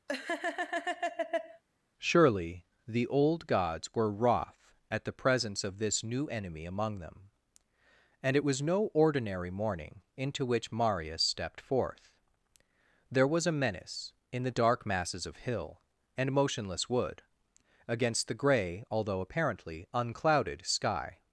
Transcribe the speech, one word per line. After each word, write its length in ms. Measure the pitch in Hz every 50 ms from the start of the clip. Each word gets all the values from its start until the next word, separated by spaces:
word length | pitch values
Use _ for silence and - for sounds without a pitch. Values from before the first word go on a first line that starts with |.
| _ - 285 262 - - 339 - - 349 339 - 349 - 370 339 - 359 320 339 349 330 330 330 320 330 339 320 330 - - - _ _ _ _ _ _ _
Surely, 680 | _ - - - 175 165 135 107 95 85 82 87 87 _ _ _ _ _
the 200 | - 110 120 120
old 400 | - 123 139 143 151 165 165 -
gods 460 | - 127 98 90 82 80 82 - - -
were 160 | 117 110 107
wroth 640 | 104 101 120 123 113 85 - - - _ _ - _ _ _ _
at 140 | 107 107 _
the 80 | 107 -
presence 500 | - - 135 127 123 117 110 101 - -
of 160 | 101 92 101
this 240 | 110 104 98 - -
new 240 | 110 120 131 147
enemy 380 | - - 110 98 90 80 78 80
among 340 | 87 92 98 110 110 107 95
them! 300 | 82 76 - - 95 101 _ _ _ _ _ - _ _ _ _ _ _ _ _ _ _ _ _
And 140 | - 131 131
it 100 | 147 143
was 180 | 143 135 127
no 240 | 143 151 180 202 220 - _
ordinary 560 | 156 156 160 147 139 117 101 95 90 87 90
morning 520 | 92 98 107 110 98 82 76 - - - _ _ _
into 300 | - 131 139 - - 139
which 260 | 120 120 113 - -
Marius 500 | 110 113 117 113 101 87 80 78 80 85
stepped 380 | - - - - 87 80 - -
forth. 500 | - - 135 123 98 - - - - - _ _ _ _ _ _ _ _ _ _ _ _ _ _ _ _ _ _ _ _
There 160 | 127 131 131 139
was 180 | 160 170 165
a 60 | 175
menace 600 | 160 143 135 117 92 - - - - - - - _ _ _ _
in 100 | - 123
the 80 | 123 127
dark 360 | 120 - 117 113 120 - -
masses 400 | 104 98 90 87 - - 90 85
of 120 | 85 82 -
hill, 440 | - 127 120 98 78 - - _ _ _ _ _ _ _ _
and 160 | - 131 135
motionless 580 | 135 139 139 135 - - 107 95 87 82 - -
wood, 320 | 120 123 101 - - - _ _ _ _ _ _ _ _ _ _ _ _ _
against 420 | - 120 117 123 117 113 - - -
the 60 | 127
gray, 500 | 110 135 139 139 117 95 87 85 98 120 _
although 300 | 113 110 104 104 98 92
apparently 680 | 95 _ - 165 165 135 104 - - 82 80 80 - _ -
unclouded 720 | 120 120 117 113 - - 160 156 143 104 87 73 - -
sky. 520 | - - - - 117 101 76 64 64 - _ _ _